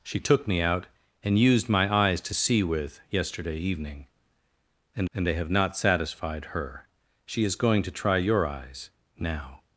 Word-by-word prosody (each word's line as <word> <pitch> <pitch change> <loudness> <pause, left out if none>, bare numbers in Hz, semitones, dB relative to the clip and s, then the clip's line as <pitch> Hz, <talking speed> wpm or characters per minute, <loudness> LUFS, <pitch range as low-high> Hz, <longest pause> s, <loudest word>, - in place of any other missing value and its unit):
She - - -4
took 145 -3 +3
me 90 -4 +1
out, 85 +1 0 0.4
and 100 0 +2
used 120 0 +5
my 100 -1 +3
eyes 100 -4 +4
to - - -5
see 115 -4 +4
with, 80 -5 -4
yesterday 80 -2 -3
evening; 75 -5 -6 0.9
and 90 - -1
and 90 -3 -2
they 85 - +1
have 85 -1 -5
not 95 0 +2
satisfied 80 -4 0
her. - - -8 0.4
She 115 - -2
is 95 -3 0
going 110 -4 +3
to 90 - -7
try 95 -2 +1
your 105 0 +2
eyes, 70 -2 -10 0.3
now." 75 -6 -7
90 Hz, 170 wpm, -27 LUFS, 80-105 Hz, 0.9 s, used